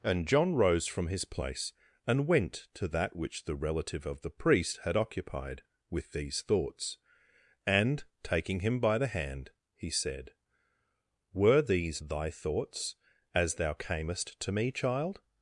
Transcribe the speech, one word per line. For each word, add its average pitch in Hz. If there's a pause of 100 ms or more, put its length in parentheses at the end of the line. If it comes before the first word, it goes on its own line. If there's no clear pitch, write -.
And 90
John 165
rose 90
from 87
his 92
place - (340)
and 139
went 135
to -
that 82
which -
the 78
relative 78
of 71
the -
priest -
had 87
occupied 67 (280)
with -
these 73
thoughts, - (680)
and, 107 (200)
taking 90
him 117
by 113
the 131
hand, 69 (240)
he -
said," 67 (1000)
Were 107
these 90
thy 78
thoughts, - (380)
as 87
thou 78
camest -
to -
me, 110
child 143 (220)